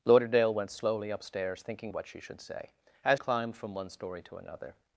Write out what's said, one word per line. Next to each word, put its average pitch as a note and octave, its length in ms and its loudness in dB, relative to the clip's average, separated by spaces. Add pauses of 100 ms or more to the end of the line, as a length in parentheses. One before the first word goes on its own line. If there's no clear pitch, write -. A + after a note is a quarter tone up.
Lauderdale A#2 500 8
went G2+ 180 -2
slowly G#2+ 400 -2
upstairs, F#2+ 500 -4
thinking G2+ 320 -10
what F2+ 180 -8
she - 140 -16
should - 200 -16
say, - 300 -12 (340)
as C3+ 160 4
climbed A#2 420 -4
from G#2 160 -10
one F#2+ 160 -8
story F2+ 340 -10
to - 140 -16
another. F2 380 -14 (200)